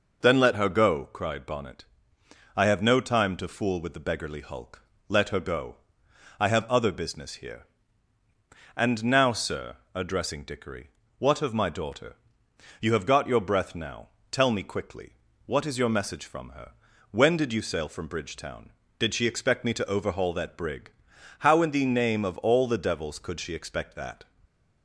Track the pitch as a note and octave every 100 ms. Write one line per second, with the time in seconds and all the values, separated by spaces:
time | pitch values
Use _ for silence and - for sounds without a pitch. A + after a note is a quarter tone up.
0 | _ _ B2 C3 B2 G#2 G2+ F2+ A2 D2+
1 | C2+ - E2+ C#2+ C2 D2 C2+ - - _
2 | _ _ _ - _ - G2+ G2+ A2 C3
3 | B2 A#2 G2 F2+ F#2 - G#2 F2+ D#2+ D#2+
4 | D2 E2 D#2+ D2+ - C2+ A#1+ - _ _
5 | _ G2+ G2+ G2 F2+ E2 B1 - _ _
6 | _ _ - - G#2 A2+ - B2 A2+ D2+
7 | E2 D#2 C#2 - B1+ A#1 _ _ _ _
8 | _ _ _ _ _ - - - A#2+ A#2
9 | A2+ C3+ C3 A2+ - C#2+ B1 - _ F#2
10 | F2 F2+ E2 D2 C#2+ D2 - B1+ - _
11 | _ _ B2+ D3 C#3+ A2+ F#2+ D#2 D2 -
12 | A#1 - _ _ _ _ - - A2 A2+
13 | F#2 C#3 B2 A#2+ F#2 G2 F2 E2+ D2+ A1+
14 | - _ _ - C3 G#2 F2 G2+ - -
15 | - _ _ _ - C3 D3 B2 A#2+ G#2+
16 | - D#2+ - C2+ B1 - A#1 _ _ _
17 | _ G#2 D3 E3+ C#3+ A2 - F2 D2+ -
18 | D#2 E2 C#2+ - C#2+ A1+ G#1+ _ _ _
19 | A#2 - A#2 - - A#2+ A#2+ A2 - G2+
20 | G2+ F#2 F#2 F2 D#2 - E2 C2+ - _
21 | _ - - - D3 D#3+ E3 C#3+ C3 B2
22 | A#2 A2 G2 E2+ A2 B2 B2+ A2+ F2+ D#2+
23 | D2+ - - E2+ - D#2+ - E2 D#2+ -
24 | B1+ - - _ _ _ _ _